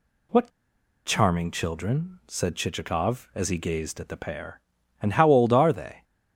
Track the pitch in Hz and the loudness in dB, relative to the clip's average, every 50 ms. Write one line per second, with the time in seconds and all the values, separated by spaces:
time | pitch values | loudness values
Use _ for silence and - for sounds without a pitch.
0 | _ _ _ _ _ _ - 240 240 - _ _ _ _ _ _ _ _ _ _ | _ _ _ _ _ _ 2 2 2 2 _ _ _ _ _ _ _ _ _ _
1 | _ - - - 110 92 87 85 85 85 - - - 85 82 78 - - 131 151 | _ -4 2 4 4 4 4 2 -2 -4 -4 -4 -4 -4 -4 -4 -2 -2 -2 -2
2 | 170 185 185 - _ _ - - - 87 80 - - 92 85 - 82 - 92 82 | -2 -6 -10 -18 _ _ -6 -4 -4 -4 -4 -4 -6 -6 -6 -6 -6 -4 -2 0
3 | 85 104 123 127 - _ _ 101 95 85 90 82 - 92 80 80 80 78 - - | 0 -2 -2 -4 -10 _ _ -6 -4 -4 -4 -4 -4 -4 -4 -4 -6 -8 -10 -12
4 | 80 - 80 - - - 78 73 80 82 - _ _ _ _ _ _ _ _ _ | -12 -12 -12 -12 -10 -12 -10 -10 -12 -14 -16 _ _ _ _ _ _ _ _ _
5 | - 104 98 - 160 156 143 127 120 110 120 127 156 165 107 95 - - - - | -4 -2 2 4 6 6 6 6 6 6 4 4 4 2 0 -2 -8 -14 -16 -18
6 | _ _ _ _ _ _ _ | _ _ _ _ _ _ _